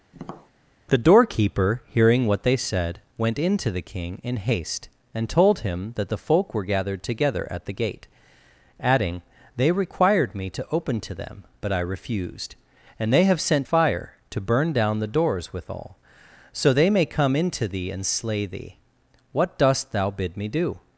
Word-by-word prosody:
The 135 - +5
doorkeeper, 115 - +5
hearing 115 +2 +4
what 100 -1 +1
they 125 +1 +3
said 90 -8 -2 0.2
went 115 +1 -1
in 185 +7 +1
to - - -2
the 90 -1 -4
King 90 0 -9
in 125 0 -4
haste 105 -6 -3 0.2
and 115 0 -4
told 195 +4 +5
him 100 +2 -5
that 100 -4 -4
the 110 - -2
folk 165 - +1
were 105 - -1
gathered 95 -1 -2
together 125 +5 -1
at - - -8
the - - -5
gate, - - -5 0.7
adding, 90 -9 +1 0.3
"They 135 +7 +3
required 185 - +2
me 95 -1 -6
to - - -7
open 145 -8 -1
to - - -9
them, - - -12 0.2
but 100 - -4
I 90 -2 0
refused; 95 +1 -6 0.4
and 110 +3 -1
they 180 +5 +7
have 185 -4 +3
sent 145 -5 +1
fire 165 +2 +1
to 105 - -5
burn 130 +11 +1
down 110 -2 +1
the 110 - -3
doors 130 - -1
withal, - - -10 0.6
so 145 -3 +3
they 155 +7 +5
may 190 -6 +4
come 140 -3 +1
into 160 -7 -1
thee 95 -2 -5
and 95 0 -6
slay 105 -1 -1
thee. 100 - -11 0.6
What 170 +6 -1
dost 135 -1 +3
thou 100 -2 0
bid 95 -3 -6
me 105 +1 -6
do?" 160 - -2
115 Hz, 175 wpm, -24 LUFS, 100-155 Hz, 0.7 s, they